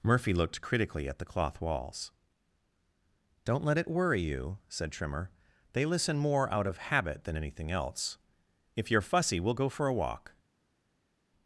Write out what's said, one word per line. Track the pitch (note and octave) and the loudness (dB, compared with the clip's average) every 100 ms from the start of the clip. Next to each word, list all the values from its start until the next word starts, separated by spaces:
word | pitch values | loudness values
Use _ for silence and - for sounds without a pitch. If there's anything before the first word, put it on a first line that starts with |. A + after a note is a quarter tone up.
Murphy | A2 B2 A2 | 4 4 4
looked | F2 D#2+ - | 2 2 0
critically | - B2 G#2 D#2+ C#2 | -2 0 0 -2 -6
at | C#2 | -6
the | |
cloth | - F#2 D2 - | -6 -2 -2 -2
walls. | E2 D2 B1 - - _ _ _ _ _ _ _ _ _ _ _ _ _ | -2 -2 -4 -12 -14 _ _ _ _ _ _ _ _ _ _ _ _ _
"Don't | - B2+ | -2 0
let | D3 D3+ | 2 0
it | - | 0
worry | E3 F3+ A2 | 0 2 2
you," | D#2+ C2+ C#2 G2 _ | 2 -2 -4 -8 _
said | - D#2 | -6 -6
Trimmer. | - D2+ C#2+ F#2 - _ _ _ | -4 -4 -2 -6 -12 _ _ _
"They | A#2+ | -2
listen | D3+ E3+ - D3 | 0 0 0 0
more | D3 C#3+ C3+ | 2 2 2
out | G#2 G2 | 0 0
of | F#2 | -4
habit | - C#3+ F2 - | 0 0 0 -6
than | - D#2 | -4 -2
anything | D2+ - E2 | -4 -6 -2
else. | F2+ C2+ - - - _ _ _ _ _ | -2 -2 -4 -8 -8 _ _ _ _ _
If | - G#2+ | -6 2
you're | A2+ | 2
fussy | - F3+ D#3+ F2+ | 4 2 4 2
we'll | F#2+ | 0
go | A#2+ C3+ | 2 0
for | - C#3 | 2 0
a | |
walk." | A#2+ C#2 A1+ - _ _ _ _ _ _ _ _ _ _ _ | 2 0 -4 -14 _ _ _ _ _ _ _ _ _ _ _